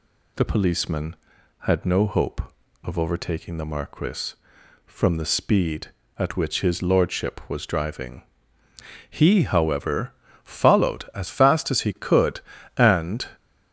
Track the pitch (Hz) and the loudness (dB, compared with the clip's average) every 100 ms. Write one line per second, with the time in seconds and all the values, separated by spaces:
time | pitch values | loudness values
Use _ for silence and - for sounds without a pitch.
0 | _ _ _ - - 110 95 82 - 78 | _ _ _ -4 0 2 2 0 -4 -4
1 | 78 - _ _ _ _ - 85 92 92 | -6 -10 _ _ _ _ 0 0 2 2
2 | 104 92 73 - - _ _ _ - 85 | 2 0 -2 -4 -10 _ _ _ -6 -4
3 | 82 85 - 82 - 85 78 76 71 - | -2 -4 -4 -6 -6 -8 -6 -6 -8 -8
4 | 65 - - - _ _ - _ _ - | -8 -8 -12 -14 _ _ -20 _ _ -2
5 | 98 80 78 - - 101 85 78 - _ | 0 0 -4 -6 0 0 0 -4 -10 _
6 | _ - 90 - 80 - 92 85 90 92 | _ -6 -4 -2 -4 -2 -2 -2 0 2
7 | 90 - - - - 76 - 80 76 73 | 2 -2 -6 -8 -10 -10 -4 -4 -4 -6
8 | 64 60 _ _ _ _ _ - - - | -12 -12 _ _ _ _ _ -20 -20 -20
9 | - - 160 208 110 90 80 71 73 73 | -20 2 4 4 4 2 2 0 -2 -4
10 | 123 _ _ - - - 127 196 71 52 | -4 _ _ -20 -20 2 4 4 2 -2
11 | - 98 92 - 135 156 - 131 107 - | -10 -8 -10 4 4 4 -2 -2 -2 -6
12 | - 151 78 - - - - - 117 90 | 2 4 4 -2 -18 -20 -12 4 4 4
13 | 82 113 - - _ _ _ | 0 -8 -8 -16 _ _ _